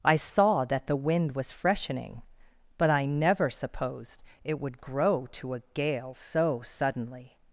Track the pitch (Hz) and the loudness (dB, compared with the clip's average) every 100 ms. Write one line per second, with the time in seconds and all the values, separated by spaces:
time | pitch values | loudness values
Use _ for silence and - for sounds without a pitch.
0 | - 160 - - 202 175 127 135 - 143 | 4 4 2 4 6 4 0 -2 0 0
1 | 143 170 160 131 127 - 175 202 - 127 | 2 2 0 -2 -6 -2 0 0 -2 -6
2 | 117 120 - - - _ _ - 160 143 | -8 -14 -18 -20 -20 _ _ 0 4 4
3 | 139 143 160 196 147 - 139 - 131 127 | 2 2 2 4 0 -2 -8 -4 -6 -6
4 | 117 - - - - 147 139 123 - 135 | -14 -18 -20 -12 -6 -4 -4 -8 -8 0
5 | 180 156 127 - 131 127 _ - 147 127 | 2 2 -4 -10 -8 -8 _ -2 -2 -2
6 | 131 131 - 160 165 120 117 - 135 127 | -8 -14 -4 0 2 0 -6 -2 -2 -2
7 | 117 127 123 _ _ | -8 -10 -20 _ _